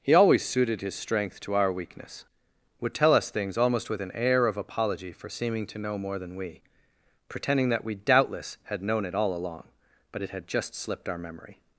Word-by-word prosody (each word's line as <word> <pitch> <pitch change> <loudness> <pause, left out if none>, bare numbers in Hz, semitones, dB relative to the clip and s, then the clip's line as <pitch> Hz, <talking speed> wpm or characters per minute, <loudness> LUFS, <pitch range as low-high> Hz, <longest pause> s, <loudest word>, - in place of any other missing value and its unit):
He 145 - +6
always 195 +3 +8
suited 120 -5 +1
his 100 -2 -5
strength 105 -4 -2
to 100 - -6
our 100 -1 +4
weakness; 90 -2 -10 0.5
would - - -4
tell - - +7
us - - +4
things 100 -3 -3
almost 120 -1 +2
with 110 -2 -4
an 95 -1 -6
air 125 +1 +4
of 105 -2 -1
apology 100 -2 -3
for - - -13
seeming 115 -3 -3
to 110 - -11
know 105 0 -4
more 100 0 -4
than 90 -1 -10
we; 95 -3 -9 0.7
pretending 135 -2 +1
that 115 -1 +1
we 110 0 -4
doubtless 100 0 +3
had 105 -3 -6
known 110 +1 0
it 90 - -7
all 100 -4 +1
along, 85 -1 -7 0.4
but - - -6
it - - -5
had - - -9
just - - -2
slipped - - -6
our 90 - -4
memory. 85 -1 -13
105 Hz, 210 wpm, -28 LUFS, 95-115 Hz, 0.7 s, always